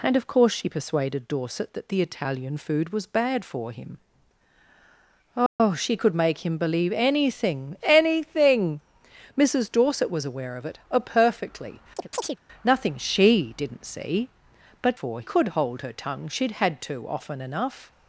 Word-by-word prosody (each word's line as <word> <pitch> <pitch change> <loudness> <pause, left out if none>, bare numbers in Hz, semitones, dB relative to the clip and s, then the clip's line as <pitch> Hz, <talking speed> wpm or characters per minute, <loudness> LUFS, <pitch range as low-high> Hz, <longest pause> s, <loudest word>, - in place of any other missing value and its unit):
And 260 - +3
of 260 -3 +1
course 240 -4 +5
she 180 - -3
persuaded 140 -5 -3
Dorset 130 -4 -5
that - - -10
the 195 -2 +1
Italian 135 -4 -5
food 155 +2 -2
was 215 0 -4
bad 230 +2 -1
for 120 -6 -7
him. 120 - -14 1.4
Oh, 230 -5 +3
she 230 +8 0
could 215 -3 +2
make 165 0 +1
him 165 -2 -1
believe 170 +1 0
anything, 225 - 0
ANYTHING! 300 - +5 0.6
Missus 275 -5 +3
Dorset 250 +1 +2
was 155 -4 -3
aware 130 -2 -7
of 125 - -12
it, 155 - -9
oh, 250 - +4
perfectly: 230 0 0 0.9
nothing 255 - +3
SHE 190 - +4
didn't 140 -5 -8
see! 205 - -4 0.5
But 250 -1 +1
for 120 - -7
could 320 - +1
hold 140 -6 -2
her 130 -4 -9
tongue, 140 +5 -7
she'd 235 - -3
had 175 -9 +1
to, 135 -6 -8
often 150 -3 -7
enough. 160 - -6
175 Hz, 150 wpm, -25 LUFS, -, 1.4 s, course